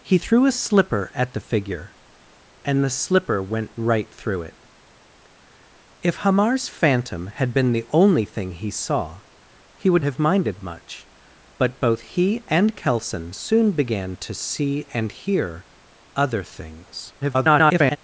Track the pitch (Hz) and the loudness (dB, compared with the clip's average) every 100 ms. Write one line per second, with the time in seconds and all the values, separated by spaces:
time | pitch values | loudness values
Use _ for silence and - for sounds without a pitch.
0 | - 180 - 233 269 - - 202 - 107 | 2 0 4 4 4 0 2 2 4 -2
1 | 92 139 131 - - 113 98 85 101 - | -4 -4 -4 -4 -2 -4 -2 -8 -10 -20
2 | - - - - _ - - 139 135 - | -20 -20 -20 -20 _ -10 -2 0 0 -4
3 | - 185 180 104 95 110 107 - 113 113 | 0 0 0 -4 -2 -4 -4 -4 0 0
4 | - - - 95 82 - - _ _ _ | -2 -8 -4 -4 -6 -16 -20 _ _ _
5 | _ _ - - _ - - - _ _ | _ _ -20 -20 _ -20 -20 -20 _ _
6 | 170 - 202 190 214 254 - - 156 123 | -4 0 2 2 2 0 -4 0 2 2
7 | 123 87 92 - 127 135 127 117 113 160 | 0 -8 -8 -4 -2 2 2 0 0 4
8 | 202 147 104 - 92 85 104 - - 139 | 6 4 0 -6 -8 -6 -8 -6 -4 -4
9 | 78 90 - _ _ - _ - 190 170 | -4 -12 -20 _ _ -20 _ -2 2 2
10 | 143 131 156 196 123 95 92 85 - - | 0 0 2 2 0 -4 -12 -12 -16 -18
11 | - _ - - - - 127 131 120 113 | -20 _ -20 -20 -20 -2 -2 0 0 0
12 | - - 180 233 - 160 214 - 151 120 | -2 0 0 -2 -2 2 2 0 -2 -2
13 | - 90 85 90 - 226 220 151 123 104 | -2 -8 -8 -12 0 2 2 0 -2 -2
14 | 92 90 - 101 - - 143 143 - 120 | -4 -8 -10 -10 -8 -4 -4 -4 -6 -6
15 | 110 - - 190 92 82 - - - _ | -6 -6 -2 -2 -2 -8 -16 -20 -20 _
16 | _ - 139 117 90 - 80 80 87 - | _ -2 -2 -2 -6 -12 -14 -16 -18 -18
17 | - - 143 131 131 151 156 175 139 143 | -18 -6 -2 2 4 6 6 6 2 2